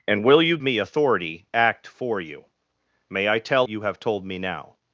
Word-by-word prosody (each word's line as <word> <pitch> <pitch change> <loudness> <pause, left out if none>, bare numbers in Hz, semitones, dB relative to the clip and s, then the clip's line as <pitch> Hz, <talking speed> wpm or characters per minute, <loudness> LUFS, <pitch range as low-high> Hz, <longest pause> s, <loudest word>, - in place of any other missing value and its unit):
And 105 0 +1
will 140 +6 +8
you 165 +1 +3
me 135 -4 0
authority 90 - -1
act 115 -1 +2
for 120 -6 -5
you? 75 -3 -13 0.6
May 95 +2 -1
I 110 +1 +3
tell 125 +3 +1
you 110 -2 -8
have 105 - -4
told 100 -3 -4
me 95 -1 -8
now?" 90 -1 -8
105 Hz, 195 wpm, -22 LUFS, 95-125 Hz, 0.6 s, will